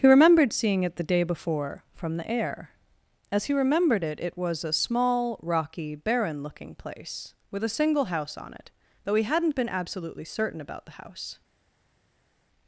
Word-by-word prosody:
He 270 - +9
remembered 300 0 +9
seeing 200 -4 +1
it 180 -1 -2
the 170 - -3
day 175 +2 +2
before, 165 -4 -3
from 165 -3 -5
the 165 - -6
air. 230 +1 -3 0.6
As 205 0 +1
he 285 - 0
remembered 275 - +3
it, 155 -1 -4
it 175 0 -5
was 175 -3 -3
a 160 -1 -4
small, 240 +5 +1
rocky, 160 -2 -2
barren 165 -1 -1
looking 80 - -11
place, - - -10 0.2
with 200 +2 -5
a 225 - +1
single 300 +4 +2
house 155 -5 -4
on - - -12
it, - - -19 0.3
though 205 +1 0
he 220 - +4
hadn't 315 +3 +1
been 245 -2 +1
absolutely 180 -4 -6
certain 215 -2 -4
about - - -11
the - - -15
house. - - -10
190 Hz, 175 wpm, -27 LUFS, 165-245 Hz, 0.6 s, He